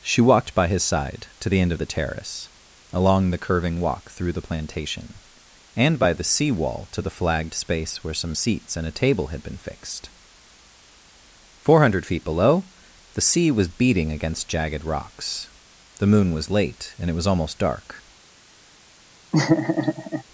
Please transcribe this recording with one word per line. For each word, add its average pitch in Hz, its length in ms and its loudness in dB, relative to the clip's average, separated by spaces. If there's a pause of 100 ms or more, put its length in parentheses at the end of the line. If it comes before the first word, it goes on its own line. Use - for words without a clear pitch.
She - 180 0
walked 117 360 6
by 92 100 4
his 90 180 0
side 71 440 -4 (120)
to - 100 -4
the 95 100 4
end 90 120 4
of 82 60 -2
the 80 80 -2
terrace, - 640 -8 (420)
along 95 380 4
the 87 80 0
curving 85 420 0
walk 82 300 -2
through 87 240 -4
the 80 80 -6
plantation, - 720 -8 (640)
and 143 240 2
by 92 120 4
the 82 120 -4
sea 147 280 0
wall 76 400 -4
to - 120 -6
the 95 80 -4
flagged 80 420 -2
space - 500 -6
where 80 120 -6
some 82 200 -6
seats - 440 -4
and 80 100 -4
a 80 60 -6
table 127 340 0
had 76 160 -8
been - 160 -12
fixed. - 500 -14 (1500)
Four 156 220 6
hundred 98 260 4
feet 82 160 -2
below, 113 460 2 (460)
the - 60 -2
sea 170 300 4
was 104 160 4
beating 90 460 2
against 80 360 -4
jagged 78 360 -4
rocks. - 680 -8 (480)
The 101 80 2
moon 101 240 6
was 78 180 -4
late 95 480 -2
and 87 140 -2
it 78 40 -2
was 85 120 -2
almost 87 320 0
dark. - 460 -4 (2250)